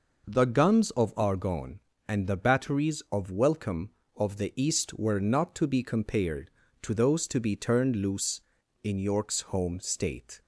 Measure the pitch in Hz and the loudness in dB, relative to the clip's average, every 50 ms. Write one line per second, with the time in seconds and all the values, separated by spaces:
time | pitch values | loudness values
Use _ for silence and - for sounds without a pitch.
0 | _ _ _ _ _ - 104 127 127 127 113 139 151 185 220 226 208 - - - | _ _ _ _ _ -2 2 4 4 4 6 4 6 6 6 4 4 2 2 0
1 | 113 98 - - 110 101 98 90 92 98 87 76 65 64 85 98 _ _ _ _ | 0 0 2 0 0 0 0 0 0 -2 -2 -2 -4 -8 -14 -16 _ _ _ _
2 | _ - 107 104 95 92 98 87 - - 131 131 - - 143 139 151 156 151 - | _ -4 -2 -2 0 -2 -2 0 4 4 4 4 2 -2 -2 0 0 0 -2 -4
3 | - _ - 104 95 92 92 98 123 147 160 156 - - 90 80 87 104 _ _ | -8 _ -4 -4 -4 -4 0 2 2 2 2 0 -4 -4 -4 -4 -6 -8 _ _
4 | _ _ _ - 104 101 101 101 104 - _ 131 131 156 156 - - - - - | _ _ _ -4 -4 -4 -2 -4 -4 -4 _ -2 -2 0 0 -2 -2 -4 -6 -4
5 | 101 110 104 98 98 104 120 143 170 - _ - 170 139 135 127 120 - - 113 | -2 0 0 2 0 0 0 0 -2 -4 _ -2 -2 0 0 -2 -2 -2 -4 -4
6 | 104 - - 110 95 82 76 69 82 - _ _ _ _ _ _ - - 110 101 | -2 0 0 0 0 0 -2 -6 -8 -14 _ _ _ _ _ _ -6 -4 0 2
7 | 117 139 156 165 - - - 131 113 107 101 - - - 117 120 127 135 120 101 | 4 4 2 0 -2 -2 -2 -2 0 0 -2 -2 0 0 2 2 2 2 0 0
8 | 98 98 98 98 - - - - _ _ _ _ _ _ _ _ - 104 101 95 | 0 -2 -2 -2 -4 -4 -6 -8 _ _ _ _ _ _ _ _ -4 -4 -2 -2
9 | 98 101 101 104 107 - - - - - - 95 90 87 87 92 - - - - | 0 0 0 -2 -2 -2 -6 -6 -6 -4 -2 -2 -2 -2 -4 -6 -6 -8 -4 -2
10 | 104 82 65 58 _ - - - _ | -2 -4 -4 -6 _ -18 -20 -20 _